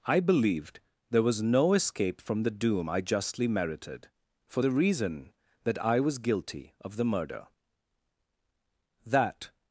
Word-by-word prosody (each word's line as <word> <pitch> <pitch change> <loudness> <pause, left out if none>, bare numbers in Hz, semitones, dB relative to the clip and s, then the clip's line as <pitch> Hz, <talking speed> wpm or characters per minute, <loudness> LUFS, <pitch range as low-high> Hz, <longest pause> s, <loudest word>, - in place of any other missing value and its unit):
I 175 - +4
believed 115 - +1 0.3
there 115 - +5
was 115 -2 +1
no 130 - +4
escape 105 - +1
from 110 -1 -3
the 115 +1 0
doom 105 -6 -1
I 90 +4 -1
justly 105 +6 -1
merited, 85 -8 -4 0.4
for 125 - -2
the 135 +1 +3
reason 130 - 0 0.3
that 115 - -2
I 115 +3 +3
was 145 -1 0
guilty 115 -6 -4
of 100 +2 -11
the 120 - 0
murder. 110 -5 -3 1.6
"That - - 0
115 Hz, 140 wpm, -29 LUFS, 100-125 Hz, 1.6 s, there